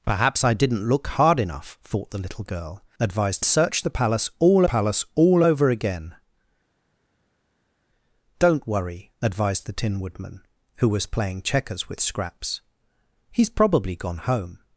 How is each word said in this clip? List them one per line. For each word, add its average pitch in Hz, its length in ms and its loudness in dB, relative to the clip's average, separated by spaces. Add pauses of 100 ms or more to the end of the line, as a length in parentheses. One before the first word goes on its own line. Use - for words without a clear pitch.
"Perhaps 113 380 2
I 120 100 4
didn't 113 340 0
look 139 200 0
hard 156 320 2
enough," 82 440 -8
thought - 280 -6
the 104 60 -8
little 95 260 -8
girl, 85 400 -10 (160)
advised 101 460 -2
searched - 400 2
the - 60 -2
palace 113 480 0
all 180 280 6
palace 107 520 0
all 175 300 6
over 147 280 4
again. 92 440 -4 (2250)
"Don't 170 280 4
worry," 90 540 -6
advised 101 460 -2
the 101 60 -10
Tin 98 280 -2
Woodman, 95 420 -10 (360)
who 120 120 2
was 101 180 0
playing 95 360 -4
checkers - 460 -4
with - 120 -10
Scraps. - 600 -6 (680)
"He's 226 200 2
probably 120 440 0
gone 87 220 -8
home." 90 440 -4 (160)